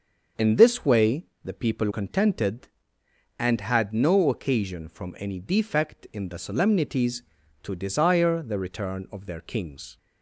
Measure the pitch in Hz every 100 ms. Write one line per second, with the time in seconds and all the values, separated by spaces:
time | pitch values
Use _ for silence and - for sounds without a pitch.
0 | _ _ _ - 110 117 240 - 147 117
1 | 110 143 - _ - - 117 107 107 104
2 | 98 - 214 185 101 117 - _ _ _
3 | _ _ _ - 120 117 104 117 104 110
4 | 143 196 160 120 - 123 95 87 80 -
5 | 92 - 101 95 101 202 208 151 156 -
6 | - 101 95 85 - 104 202 202 147 135
7 | 123 123 _ _ _ _ - 90 95 156
8 | 170 175 170 165 131 101 90 - 95 95
9 | 92 98 98 82 - 113 82 69 - -
10 | _ _